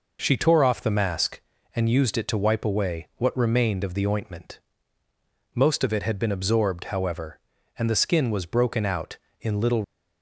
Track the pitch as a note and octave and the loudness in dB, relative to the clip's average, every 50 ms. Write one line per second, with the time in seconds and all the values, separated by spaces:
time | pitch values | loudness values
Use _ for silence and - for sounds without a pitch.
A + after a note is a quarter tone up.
0 | _ _ _ - - - C#3 - - E3 E3+ D#3+ C#3 B2+ A#2+ - - A2+ G#2 G#2 | _ _ _ -8 -2 -2 -2 2 4 4 4 6 4 4 2 0 -2 0 2 2
1 | G2+ F#2 E2 D#2+ - - - - _ _ _ _ _ _ _ A2+ A2+ A2+ A#2 C3+ | 2 0 0 -4 -6 -6 -6 -14 _ _ _ _ _ _ _ 0 2 2 4 2
2 | C#3 A#2 - A#2 G#2+ - - G#2 G2 G#2+ A2 G#2+ - A2 G2 G#2 G2+ F#2 E2+ E2 | 2 2 0 -4 -4 -2 -2 0 0 0 0 0 -2 -2 0 0 -2 -2 -4 -6
3 | - _ _ _ A#2 B2+ - B2+ A#2+ A2+ A2+ B2 A#2+ A2+ G2+ F#2 F#2+ F#2 F2 G2+ | -8 _ _ _ -2 -2 0 0 0 2 2 2 2 2 0 -2 -2 -2 -2 0
4 | G2 G2+ G#2 G#2 - - F2 E2 - - - - _ _ _ _ _ _ _ _ | 0 0 0 -2 -4 -8 -14 -16 -14 -18 -20 -20 _ _ _ _ _ _ _ _
5 | _ _ _ _ _ _ _ _ _ _ _ A#2+ C3 D#3 D3 - - A2+ G#2+ G#2 | _ _ _ _ _ _ _ _ _ _ _ 2 2 2 2 0 -2 0 0 -2
6 | F#2 A2 G#2+ F#2+ A2+ G#2+ G2+ F#2 F#2 G2 A2+ A2+ G#2+ G2 F#2 E2+ - - - F#2+ | -2 -2 -2 -2 -2 -2 -2 -2 0 0 2 2 2 0 -2 -4 -8 -6 -4 -2
7 | F#2 F2+ E2+ F2 D#2+ D#2 - _ _ _ _ _ _ _ _ - A#2 A2+ A2+ - | -2 -2 -4 -6 -8 -10 -12 _ _ _ _ _ _ _ _ -4 -2 0 0 0
8 | - - E3+ D#3+ C3+ A#2 G#2+ G2 F2 - - A#2+ B2 A#2+ - A2+ G#2 G2+ F#2 E2 | 0 0 0 0 2 0 -2 -2 -4 -2 0 0 0 2 0 -2 -2 0 -2 -2
9 | D#2+ - - _ _ _ _ _ - A2+ G#2 G#2 A2 A#2+ A#2+ A2+ G2+ _ _ _ | -4 -8 -14 _ _ _ _ _ -4 -2 -2 0 0 2 0 0 -2 _ _ _
10 | _ _ _ _ | _ _ _ _